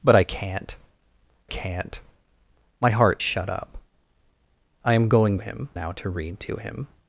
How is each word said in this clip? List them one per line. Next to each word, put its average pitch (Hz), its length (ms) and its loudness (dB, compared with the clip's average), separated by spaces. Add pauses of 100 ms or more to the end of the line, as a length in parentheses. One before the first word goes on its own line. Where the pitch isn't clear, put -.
But 120 120 8
I 95 80 8
can't - 520 -8 (680)
can't. - 540 -8 (800)
My 123 100 4
heart 110 320 4
shut - 280 -4
up. - 280 -10 (1040)
I 117 100 2
am 113 140 4
going 110 320 4
him 120 340 -10
now 85 200 -6
to - 160 -8
read 85 320 -6
to - 160 -6
him. - 300 -10 (220)